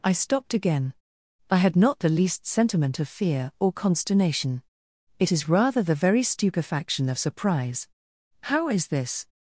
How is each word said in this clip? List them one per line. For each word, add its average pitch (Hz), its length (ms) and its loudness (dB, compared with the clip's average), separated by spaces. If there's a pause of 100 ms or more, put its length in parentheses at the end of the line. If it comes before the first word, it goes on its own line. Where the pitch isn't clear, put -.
I 190 100 2
stopped - 400 -2
again. 147 400 0 (560)
I 185 80 2
had 180 180 4
not 226 240 4
the 170 100 2
least 170 380 0
sentiment 170 520 0
of 147 80 -2
fear 143 520 -2
or 190 120 2
consternation. 175 920 0 (560)
It 185 120 2
is 151 180 0
rather 226 340 2
the 165 100 0
very 185 300 2
stupefaction 156 840 -2
of 131 100 -4
surprise. 139 680 -4 (540)
'How 320 280 -2
is 196 180 -2
this? 131 400 -6 (180)